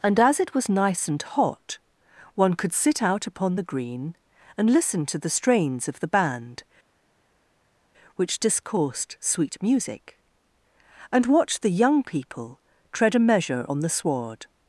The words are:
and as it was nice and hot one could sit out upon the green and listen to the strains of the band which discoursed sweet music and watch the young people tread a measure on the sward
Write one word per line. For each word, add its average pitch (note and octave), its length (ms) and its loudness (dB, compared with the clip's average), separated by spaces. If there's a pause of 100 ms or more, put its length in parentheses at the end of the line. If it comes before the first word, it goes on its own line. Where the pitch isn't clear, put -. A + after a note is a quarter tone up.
and G#3 160 4
as C4 200 6
it F#4 140 -2
was C4 160 -2
nice G3 380 0
and D3 140 -2
hot - 560 -2 (560)
one F#3+ 200 2
could F3 200 -4
sit - 300 0
out G3 240 -2
upon F#3 300 -2
the F#3 100 -4
green B2+ 500 -6 (400)
and A3 140 2
listen A#3+ 360 2
to D#3+ 120 -6
the D#3 140 -4
strains D#3 560 0
of C3+ 120 -8
the - 80 -6
band B2 540 -2 (1500)
which - 240 -2
discoursed - 800 -2
sweet - 420 -4
music G#3 560 -2 (920)
and B3+ 160 2
watch D4 320 2
the A3 100 0
young B3 360 4
people B2+ 560 -8 (320)
tread A3 220 2
a B3 40 4
measure F#3+ 480 2
on C#3+ 140 -2
the D#3+ 80 -2
sward B2 580 -4 (220)